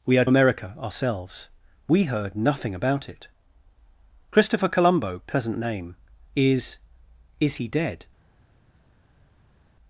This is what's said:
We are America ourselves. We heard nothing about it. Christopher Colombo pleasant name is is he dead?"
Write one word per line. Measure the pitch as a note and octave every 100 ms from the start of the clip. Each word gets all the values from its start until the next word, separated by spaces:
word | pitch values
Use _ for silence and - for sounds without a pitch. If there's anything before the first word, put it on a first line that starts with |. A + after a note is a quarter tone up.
We | - B2+
are | B2
America | C3 C3 A2+ F#2 D3+
ourselves. | A#2 - B2+ G2+ F2+ - - - _ _ -
We | F3+
heard | E3 A2+ G2+
nothing | G2 A#2+ C#3 A#2+
about | F#2 B2+ C#3 -
it. | - - _ _ _ _ _ - _ _ - _
Christopher | G#3 G#3+ G#3+ F#3
Colombo | - F3 F3 G2+ F2+ -
pleasant | C#3+ A2+ G#2
name | A#2 G#2 E2+ F2 - - -
is | C#3+ C3+ C3 - - - - - - _ _
is | D3+ -
he | A#2
dead?" | D3+ D#3 - - _ _ _ _ _ _ _ _ _ _ _ _ _ _ _ _ _